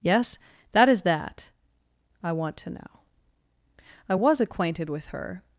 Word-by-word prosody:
"Yes, 225 +7 +2 0.3
that 235 +5 +8
is 240 -8 +4
that 165 -4 -2 0.7
I 170 - -3
want 160 -2 -4
to - - -9
know." - - -17 1.1
"I 190 - +2
was 275 +9 +4
acquainted 170 -7 -2
with 150 0 -8
her." 90 0 -11
175 Hz, 140 wpm, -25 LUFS, 160-225 Hz, 1.1 s, that